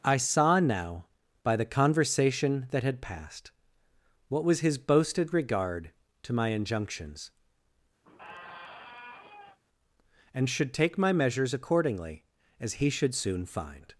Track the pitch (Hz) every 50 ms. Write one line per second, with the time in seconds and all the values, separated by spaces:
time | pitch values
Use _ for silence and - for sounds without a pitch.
0 | - 135 139 131 - - - 156 151 160 175 190 180 139 107 92 87 87 85 85
1 | - _ _ _ _ _ _ _ _ 117 113 110 113 - - 135 139 147 156 156
2 | 147 - - - 135 135 131 - 151 139 139 139 131 127 - 135 120 135 131 123
3 | - - 90 80 78 76 - - - - _ _ _ _ _ _ _ _ _ _
4 | _ _ _ _ _ _ 131 151 160 170 170 - 160 160 143 127 - - 147 151
5 | 160 - - 185 170 160 175 170 143 117 117 98 95 90 87 85 82 82 _ _
6 | _ _ _ _ - - 123 117 113 113 110 107 104 - 117 107 104 98 - -
7 | 82 73 76 - - - _ _ _ _ _ _ _ _ _ _ _ _ _ _
8 | _ - - - - - - - - - - - - - - - - - 480 480
9 | 480 - - - - 427 415 415 403 403 - _ _ _ _ _ _ _ _ _
10 | _ _ _ _ _ _ - 131 131 127 - - 151 127 - - 156 170 - -
11 | 190 190 190 165 139 127 117 131 135 127 135 127 - - 170 170 160 143 107 92
12 | 82 80 78 78 _ _ _ _ _ _ _ _ 117 110 - - 139 143 135 -
13 | 143 131 127 - - 101 92 90 90 - - 98 80 71 69 69 - - -